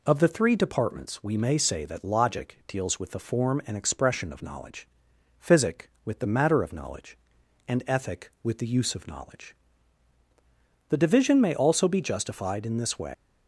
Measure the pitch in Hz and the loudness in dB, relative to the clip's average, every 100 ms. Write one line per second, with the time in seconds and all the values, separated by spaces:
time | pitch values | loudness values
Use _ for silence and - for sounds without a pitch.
0 | - 147 165 - 226 233 190 - 117 - | 2 4 4 4 2 2 0 0 -2 -4
1 | - - 101 107 120 151 - 82 76 80 | -12 -10 -4 -2 0 0 0 -2 -6 -8
2 | 95 107 120 - - - - 98 92 - | -2 2 2 0 -10 -18 -8 -4 -4 -4
3 | 92 92 - 120 127 143 - 104 - - | -6 -10 -4 0 0 0 -4 -6 -4 0
4 | 131 - 85 67 - 69 62 - - _ | 0 0 -8 -10 -10 -12 -14 -18 -20 _
5 | _ _ _ _ - 170 107 - - _ | _ _ _ _ 4 4 4 -4 -20 _
6 | - - 107 117 156 151 - 82 67 67 | -10 -4 -2 2 2 2 0 -8 -12 -14
7 | - - _ _ _ _ - 123 - 131 | -18 -20 _ _ _ _ -4 -4 0 -2
8 | - 90 - _ 117 110 117 123 117 - | -2 -10 -12 _ -6 -4 0 0 0 -6
9 | - 69 - - - _ _ _ _ _ | -10 -14 -14 -18 -20 _ _ _ _ _
10 | _ _ _ _ _ _ _ _ _ 151 | _ _ _ _ _ _ _ _ _ 2
11 | 165 240 269 277 208 143 143 160 180 190 | 6 6 6 6 4 4 2 4 2 2
12 | - 95 - - 95 101 113 113 117 - | -2 -4 -4 -6 -4 -4 -4 -4 -4 -6
13 | 76 - _ _ | -8 -10 _ _